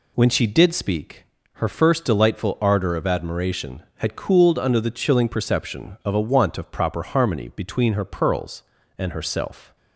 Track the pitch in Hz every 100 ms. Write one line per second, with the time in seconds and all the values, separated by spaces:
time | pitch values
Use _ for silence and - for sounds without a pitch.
0 | _ - 120 - 113 131 170 170 - 82
1 | - - _ _ _ - 110 - 160 160
2 | - 104 110 - 107 - 101 101 90 85
3 | 90 90 82 85 92 90 69 65 - _
4 | 110 - - 185 175 160 127 117 113 -
5 | - 123 117 113 - 87 - 69 53 98
6 | 101 101 107 131 92 - 85 - 85 85
7 | - 139 120 76 58 - 92 - 120 104
8 | 95 - 151 69 50 - _ _ _ -
9 | 90 80 76 85 58 - - _ _